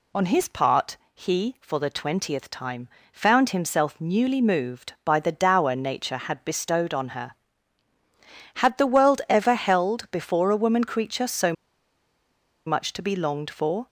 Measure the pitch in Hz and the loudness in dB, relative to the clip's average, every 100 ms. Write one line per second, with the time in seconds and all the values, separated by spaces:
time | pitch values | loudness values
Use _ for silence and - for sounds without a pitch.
0 | _ 196 180 311 - - 135 131 - - | _ -4 0 0 -2 0 4 4 0 -12
1 | _ _ - 180 220 - - 151 143 - | _ _ -2 -2 -2 -8 -6 -4 -4 -4
2 | 147 185 - 139 - - 127 123 123 _ | -4 -4 -4 -8 -8 -12 -10 -10 -14 _
3 | _ - 208 247 269 185 165 170 151 - | _ 0 4 4 4 0 0 0 0 -2
4 | 160 196 254 269 226 170 123 123 - - | -2 0 0 2 2 2 -2 -8 -16 -8
5 | - 151 170 156 185 185 143 127 135 135 | 0 0 0 0 4 4 2 -2 -4 -6
6 | - 131 - 143 - 151 - 170 170 139 | -8 -8 -6 -6 -6 -6 -2 -2 0 -4
7 | 131 123 123 - _ _ _ _ _ _ | -6 -10 -12 -14 _ _ _ _ _ _
8 | _ _ - - - - 254 - 277 269 | _ _ -20 -20 -18 0 0 2 2 6
9 | 269 277 - 214 240 240 - 185 180 233 | 6 4 2 2 2 0 2 2 2 -4
10 | - 175 - 170 185 208 226 233 233 226 | -6 -8 -2 0 2 2 2 0 0 -4
11 | 214 - 247 - 175 165 _ _ _ _ | -6 -4 -4 -2 -2 -2 _ _ _ _
12 | _ _ _ _ _ _ - 156 - - | _ _ _ _ _ _ -6 -4 -4 -8
13 | 190 196 156 147 151 - 156 190 254 | -6 -2 -4 -4 -8 -6 -4 -4 -6